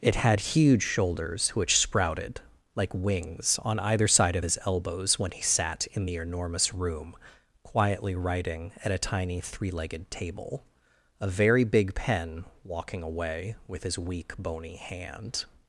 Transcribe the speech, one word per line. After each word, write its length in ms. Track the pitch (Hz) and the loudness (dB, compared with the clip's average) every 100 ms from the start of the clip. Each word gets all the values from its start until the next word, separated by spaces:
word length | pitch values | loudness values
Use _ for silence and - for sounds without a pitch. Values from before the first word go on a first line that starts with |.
It 140 | 117 | 4
had 240 | - 120 107 | 4 4 4
huge 420 | - 160 151 120 | 4 6 8 6
shoulders 680 | - - 92 80 82 85 - | 4 0 0 0 -4 -2 0
which 280 | 113 92 - | 0 2 2
sprouted, 640 | - 104 87 80 - - - _ _ | 4 2 2 -2 -8 -12 -18 _ _
like 180 | - 95 | -4 -2
wings, 640 | 95 98 95 82 80 - - | 0 0 0 -4 -4 -2 0
on 180 | 113 107 | 0 0
either 280 | 101 110 107 | 2 4 6
side 280 | - 90 | 6 6
of 100 | 87 | 2
his 140 | 85 - | -2 -2
elbows 540 | - 92 87 87 98 - | 0 -2 -2 -4 0 0
when 140 | 95 | 0
he 100 | - | -4
sat 440 | - - 82 80 - | -2 0 -2 -4 -6
in 140 | 107 | -4
The 120 | 92 85 | -4 -4
Enormous 580 | 82 87 87 85 - | -4 -4 -4 0 -2
Room 420 | 90 90 78 80 - - - _ _ | 0 -4 -4 -10 -16 -20 -20 _ _
quietly 520 | - 113 101 98 101 | -2 2 4 2 -2
writing 580 | 90 90 90 87 80 85 - | -2 0 0 -2 -6 -10 -6
at 60 | 107 | -2
a 80 | 95 | -2
tiny 420 | - 98 90 87 | 0 -2 -2 -4
three 300 | - - 98 | -6 -4 -4
legged 400 | 85 80 80 - | -4 -6 -8 -10
table, 540 | - 85 101 - 139 - _ _ _ _ _ | -8 -8 -8 -8 -10 -10 _ _ _ _ _
a 60 | 98 | -4
very 380 | 92 107 120 | 4 6 6
big 320 | 120 113 98 | 6 4 2
pen 500 | - - 98 82 80 85 _ | -2 0 0 -2 -10 -12 _
walking 380 | - 85 - 95 | -8 -8 -6 -8
away 520 | 80 82 82 80 95 107 - | -6 -4 -4 -4 -8 -10 -10
with 160 | 90 | -6
his 160 | 92 90 | -4 -4
weak 340 | 87 87 - - | -4 -6 -8 -8
bony 380 | 87 80 82 87 | -6 -6 -10 -12
hand. 680 | - 90 90 - 107 - - _ | -12 -10 -10 -10 -8 -8 -10 _